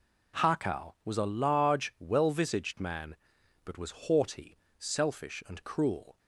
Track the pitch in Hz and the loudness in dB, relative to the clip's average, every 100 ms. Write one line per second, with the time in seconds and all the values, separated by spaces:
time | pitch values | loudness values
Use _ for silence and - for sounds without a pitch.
0 | _ _ _ - 165 165 - 71 80 _ | _ _ _ 0 2 2 -2 -6 -8 _
1 | 110 110 101 107 139 147 147 143 - _ | -4 -2 -2 0 2 4 4 2 -2 _
2 | 85 123 160 147 165 101 - - 95 82 | 0 4 4 2 0 0 -4 -6 -6 -4
3 | 78 80 _ _ _ _ - 90 87 - | -8 -14 _ _ _ _ -14 -10 -10 -8
4 | - 160 127 - 85 - _ _ - - | 2 4 4 -4 -16 -20 _ _ -6 0
5 | 151 - 69 - - 87 - - 147 85 | 0 -2 -10 -12 -12 -12 -6 2 2 2
6 | - - | -8 -20